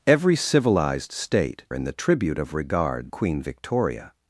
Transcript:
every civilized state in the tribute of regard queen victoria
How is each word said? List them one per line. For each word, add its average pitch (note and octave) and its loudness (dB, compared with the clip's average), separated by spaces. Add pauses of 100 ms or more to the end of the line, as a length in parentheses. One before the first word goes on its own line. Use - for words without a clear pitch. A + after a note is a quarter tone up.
every D#3+ 6
civilized F2+ 2
state - -2
in C2 -4
the C2+ -4
tribute G2+ 0
of C#2+ -6
regard C#2+ -2
queen D#2 -2
victoria C2+ -6 (160)